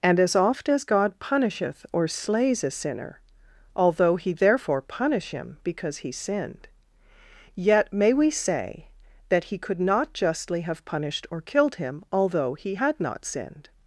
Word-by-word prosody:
And 180 0 +6
as 185 +1 +4
oft 205 +10 +3
as 285 -2 +3
God 200 -4 +2
punisheth 265 -8 -1
or 170 -1 +1
slays 230 +8 0
a - - -1
sinner, - - -7 0.6
although 175 -2 +4
he 180 0 -3
therefore 175 - +3
punish 250 - -2
him 160 - -10
because 165 -4 -5
he - - -8
sinned, 200 +9 -6 0.9
yet 210 +2 +4
may 205 +4 +4
we 305 +2 +5
say 310 - -3 0.4
that 175 -2 +2
he 200 - -6
could 190 0 -5
not 200 +12 +2
justly 170 -1 -1
have 165 -1 -7
punished 150 -2 -4
or 165 -1 -8
killed 285 - +2
him 150 +1 -7
although 180 -9 +1
he 195 +7 -7
had 280 +8 0
not - - -5
sinned. - - -8
190 Hz, 160 wpm, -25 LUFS, 170-220 Hz, 0.9 s, And